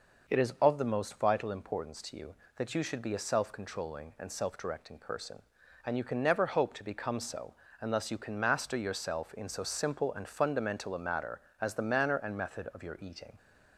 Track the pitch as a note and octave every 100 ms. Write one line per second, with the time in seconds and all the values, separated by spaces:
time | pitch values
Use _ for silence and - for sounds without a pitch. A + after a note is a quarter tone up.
0 | _ - - B2+ A#2+ A#2+ C#3+ D3 B2 G#2+
1 | G2 - G#2+ G#2+ A2 F#2+ - F#2+ D#2 D#2
2 | - - D2+ - - - B2 E3 D3+ B2+
3 | A2+ G2+ - A2+ G#2 - F#2+ - E2 D2
4 | D#2+ - F#2 - F#2 - F#2 D#2 - E2
5 | - - - - _ _ - - - B2
6 | A#2+ B2 C#3+ F3 F#3 E3 C3+ - G#2 G#2
7 | - A#2+ - - - - - - A2 A2
8 | - G#2+ - G#2 A2+ C3 - B2+ G2+ F#2+
9 | - E2 D#2+ - G2+ - F#2 - D3 C#3+
10 | C#3 G#2 F#2+ - D3 C3+ A2 G#2 G#2 F#2
11 | F2 E2+ A#1+ A#1 - _ A2 - A2 B2+
12 | C#3 C#3 G#2+ G2+ F#2 - - G2 F2 -
13 | F#2+ - - - _ _ -